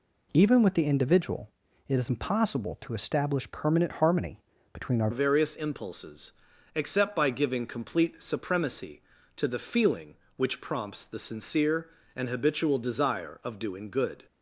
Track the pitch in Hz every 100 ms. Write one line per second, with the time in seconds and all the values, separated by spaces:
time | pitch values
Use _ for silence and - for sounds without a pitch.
0 | _ _ _ 147 202 247 208 180 147 139
1 | 131 180 - 95 - _ _ _ - 131
2 | 120 117 - 208 226 - 98 - - 113
3 | - 147 143 143 - - 151 165 170 -
4 | 160 180 76 - _ _ _ - - 120
5 | 110 120 139 147 151 - 151 - 101 -
6 | 80 76 - _ _ _ _ 156 147 202
7 | 202 175 147 120 139 127 120 120 113 170
8 | 165 - - 151 - 180 147 - 85 73
9 | _ _ _ - 139 120 - 240 214 98
10 | 76 - _ - 131 - - 139 104 -
11 | - 110 - 110 - 156 151 160 165 _
12 | _ - 127 120 143 147 160 135 120 113
13 | 143 104 80 78 123 104 107 92 104 113
14 | 117 73 - _